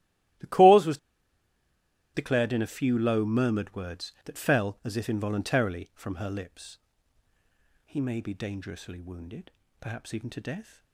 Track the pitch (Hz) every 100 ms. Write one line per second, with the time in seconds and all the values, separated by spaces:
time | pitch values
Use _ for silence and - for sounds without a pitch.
0 | _ _ _ _ - - 185 208 160 143
1 | _ _ _ _ _ _ _ _ _ _
2 | _ - 143 127 113 120 110 - 135 120
3 | 117 113 107 113 127 107 98 101 90 85
4 | - _ - - - 131 101 - 120 104
5 | 107 107 104 104 - 135 107 87 82 -
6 | 98 92 101 98 90 - - - _ _
7 | _ _ _ _ _ _ _ _ _ 151
8 | 131 117 104 98 104 98 98 87 - 90
9 | 87 87 85 117 - _ _ _ 117 117
10 | - 113 120 113 113 170 226 - _